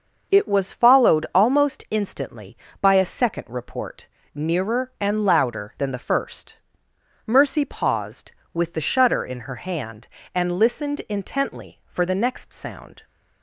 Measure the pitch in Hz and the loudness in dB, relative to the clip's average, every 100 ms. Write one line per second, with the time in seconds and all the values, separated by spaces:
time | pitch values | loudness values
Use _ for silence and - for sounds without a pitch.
0 | _ _ _ 196 208 202 185 - 240 269 | _ _ _ 2 4 0 0 4 6 8
1 | 233 156 156 180 226 277 285 - - 214 | 6 2 2 2 2 2 0 -2 -4 -4
2 | 202 - 135 117 98 - - - 196 196 | -2 -6 -8 -10 -14 -18 -20 0 4 4
3 | 185 - 233 - - 123 - 127 104 - | 2 2 0 -2 -8 -8 -6 -8 -8 -10
4 | - _ _ 143 156 175 190 240 254 _ | -20 _ _ -6 -2 0 0 -2 -4 _
5 | 202 214 208 165 127 113 104 - 139 123 | -2 0 2 4 2 -2 -10 -6 -4 -4
6 | - 160 - - - - _ _ _ _ | -2 -2 -2 -10 -12 -18 _ _ _ _
7 | _ _ - 247 285 302 277 - 156 113 | _ _ 2 4 4 0 -4 -2 0 0
8 | 104 120 - _ _ 170 170 165 - - | -4 -12 -14 _ _ -4 -2 -2 -2 2
9 | 247 135 107 123 117 120 180 170 113 110 | 2 2 -4 -8 -8 -10 -6 -6 -6 -12
10 | - - - 185 180 180 233 - 285 285 | -20 -20 -8 -4 -2 2 2 2 -4 -6
11 | - 202 - 277 277 123 95 _ _ - | -4 -6 -4 -4 -4 -6 -16 _ _ -4
12 | 175 185 240 - - - 127 87 52 - | -2 0 -2 -2 -8 -6 -8 -10 -16 -20
13 | _ _ _ _ | _ _ _ _